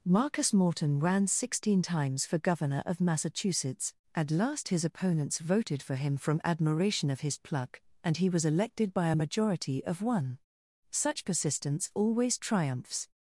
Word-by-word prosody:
Marcus 255 +11 +3
Morton 170 -7 +3
ran 190 +5 +3
sixteen 205 -2 +2
times 145 -6 0
for 175 - -1
governor 150 -5 -1
of 185 -2 -3
Massachusetts. 160 -3 0 0.2
At 160 -3 -1
last 240 - 0
his 175 -4 +1
opponents 165 -2 0
voted 165 -3 0
for 135 -3 -4
him 140 +1 -1
from 155 +4 -1
admiration 170 0 +2
of 135 - -3
his 145 -2 -2
pluck, 135 -5 -6 0.2
and 165 -3 +1
he 185 +2 +3
was 170 -2 +1
elected 210 +5 +1
by 180 -4 +1
a 160 - +3
majority 155 -4 0
of 180 +4 -4
one! 170 - -1 0.5
Such 300 +1 0
persistence 155 - 0
always 230 +3 +2
triumphs. 145 - -2
170 Hz, 155 wpm, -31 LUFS, 150-195 Hz, 0.5 s, Marcus